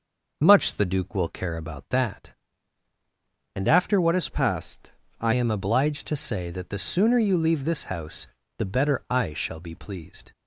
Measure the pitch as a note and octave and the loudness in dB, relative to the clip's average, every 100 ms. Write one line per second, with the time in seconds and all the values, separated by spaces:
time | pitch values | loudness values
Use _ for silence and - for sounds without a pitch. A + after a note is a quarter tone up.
0 | _ _ _ _ D#3+ G3+ - - G2 F#2+ | _ _ _ _ 6 6 4 0 0 2
1 | F2+ G2 E2 - F#2 E2 D#2+ D2 - B2+ | 0 -2 -2 -2 -4 -4 -6 -10 -2 0
2 | A#2+ - - _ _ _ _ _ _ _ | 0 -4 -20 _ _ _ _ _ _ _
3 | _ _ _ _ _ G2 F#2+ E3 - G3 | _ _ _ _ _ -2 2 2 4 2
4 | E3 F3 - - B2+ F2 - - - - | 2 0 -2 0 0 0 -6 -14 -18 -20
5 | _ _ A2+ B2 A#2+ G#2+ F#2+ A#2 D3+ D3 | _ _ 0 2 2 0 2 2 2 -2
6 | - D3 - G2+ F2 F2 F2+ G2 - - | -4 -4 -2 -4 -2 -6 -4 -2 0 2
7 | A3 B3 G#3+ F3+ D#3+ D#3 C3+ E3 - F2 | 2 2 2 2 2 0 0 -2 -2 -6
8 | D#2 - - _ _ - G2 A#2 C#3+ C#3 | -6 -10 -12 _ _ -6 -2 0 0 0
9 | _ B2+ F#2 D#2 - E2+ E2+ E2 - F#2+ | _ -2 -2 -4 -6 -6 -8 -10 -8 -8
10 | - - - _ | -8 -14 -16 _